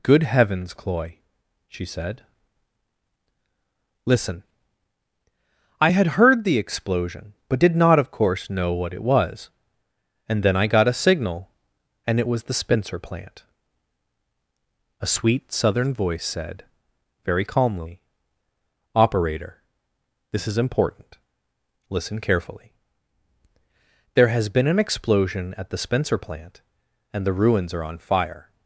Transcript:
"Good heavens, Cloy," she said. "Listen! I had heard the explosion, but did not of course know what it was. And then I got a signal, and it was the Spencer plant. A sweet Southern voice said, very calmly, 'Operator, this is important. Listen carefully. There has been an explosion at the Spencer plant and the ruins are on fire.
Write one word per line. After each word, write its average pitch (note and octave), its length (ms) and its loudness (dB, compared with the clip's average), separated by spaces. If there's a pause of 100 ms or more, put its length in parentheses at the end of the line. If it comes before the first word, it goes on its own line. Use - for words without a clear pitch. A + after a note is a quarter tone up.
"Good D3+ 200 6
heavens, G2+ 500 0
Cloy," F2 460 -6 (480)
she - 180 -10
said. G2 380 -8 (1800)
"Listen! A2 400 -2 (1400)
I D#3+ 120 4
had F3+ 300 2
heard A#3+ 260 6
the E3 120 2
explosion, F2+ 760 -4 (160)
but C3 100 0
did E3+ 160 4
not E3 240 6
of C3 120 -2
course - 380 0
know F2+ 240 -2
what F2 200 -4
it - 100 -12
was. A2+ 480 0 (760)
And G#2+ 140 0
then F#2+ 120 4
I G2 120 0
got A2 200 4
a B2 60 0
signal, G#2+ 580 -2 (560)
and A#2 120 0
it A#2+ 100 -2
was A#2+ 160 -4
the - 100 -8
Spencer A2 460 -2
plant. - 440 -16 (1600)
A G#2+ 60 -6
sweet - 440 -2
Southern A#2+ 440 0
voice F2 300 -4
said, E2+ 400 -10 (600)
very F2+ 200 0
calmly, F#2 580 -4 (880)
'Operator, E2+ 680 0 (680)
this - 160 -4
is G#2+ 120 -2
important. - 580 -2 (720)
Listen G2+ 320 -6
carefully. - 520 -4 (1400)
There B2 160 6
has A2 200 -2
been B2+ 180 0
an F3 120 0
explosion G2 760 -2
at F#2+ 160 -12
the - 60 -6
Spencer B2 420 -2
plant D#2+ 420 -14 (520)
and G2 120 -4
the F#2+ 80 0
ruins G2 400 2
are E2+ 100 -6
on D#2+ 140 -10
fire. D#2+ 540 -4 (140)